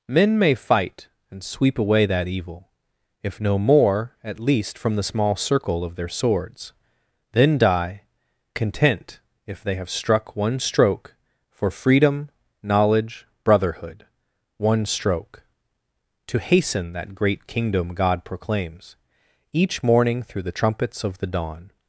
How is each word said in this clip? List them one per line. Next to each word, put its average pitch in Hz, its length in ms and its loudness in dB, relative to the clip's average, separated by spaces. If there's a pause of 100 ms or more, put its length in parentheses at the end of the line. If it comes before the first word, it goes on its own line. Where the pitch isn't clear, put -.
Men 202 320 2
may 165 160 4
fight - 520 -2 (220)
And 98 140 -16
sweep - 360 0
away 107 280 4
that 90 200 -2
evil, 90 440 -10 (520)
if 101 160 -8
no 101 180 0
more, 113 680 2
At 107 160 -10
least 117 380 0
from 110 180 -2
the 104 80 -2
small 104 320 0
circle 92 480 -2
of 87 120 -8
their 85 140 -6
swords; - 640 -4 (600)
Then 143 240 4
die, 92 460 0 (520)
content 110 640 -2 (260)
if 98 180 -12
they 98 120 -2
have 92 160 -8
struck - 480 -2
one 110 220 -2
stroke - 560 0 (340)
For 101 220 -4
freedom, 143 580 2 (320)
knowledge, 107 680 0 (160)
brotherhood; 92 640 0 (520)
one 110 300 0
stroke - 580 -6 (840)
To 123 100 -4
hasten 98 540 -2
that 90 220 -10
great 101 320 -2
kingdom 95 480 -4
God 90 300 0
proclaims 90 720 -8 (560)
Each 175 300 -2
morning 120 400 4
through - 200 -8
the 90 100 -6
trumpets - 520 -2
of 95 140 -4
the - 80 -4
Dawn. 85 440 -6 (180)